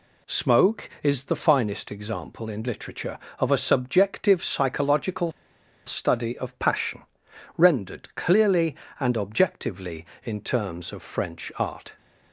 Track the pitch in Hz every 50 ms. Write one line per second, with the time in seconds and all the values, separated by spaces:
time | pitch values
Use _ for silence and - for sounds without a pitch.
0 | _ _ _ _ _ - - - - 131 120 120 156 208 226 - - - - -
1 | - 147 143 123 - - 160 - - - 147 131 117 104 101 - - - 110 101
2 | 104 107 107 90 80 - - - 113 110 104 104 113 127 104 - - - - -
3 | - 104 - - - - - - 135 123 143 131 - - 151 127 127 - - 180
4 | 196 196 - - - 208 196 165 - - - - 139 131 - - 143 139 143 147
5 | - 190 180 - 175 165 - _ _ _ _ _ _ _ _ _ _ - - -
6 | - 151 127 117 120 117 120 - 131 123 _ _ - 165 - - - - - -
7 | - _ _ _ _ _ - - - - - - 165 180 156 117 98 - - -
8 | - - _ - - - 185 214 214 208 185 170 165 160 131 - - - - -
9 | 143 127 113 113 104 101 107 - 185 - _ _ - 117 92 92 92 90 82 78
10 | 82 - - - _ 117 107 104 104 - - 117 104 92 85 85 87 - 104 95
11 | - - - - 101 85 82 - - - - - 110 85 - - - - - _
12 | _ _ _ _ _ _